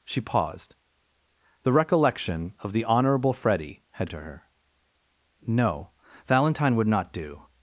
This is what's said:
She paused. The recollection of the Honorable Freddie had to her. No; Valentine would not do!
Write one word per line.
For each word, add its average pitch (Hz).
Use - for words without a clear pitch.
She -
paused. 87
The 131
recollection 127
of 101
the 113
Honorable 127
Freddie 85
had 87
to 82
her. 76
No; 110
Valentine 139
would 110
not 104
do! 76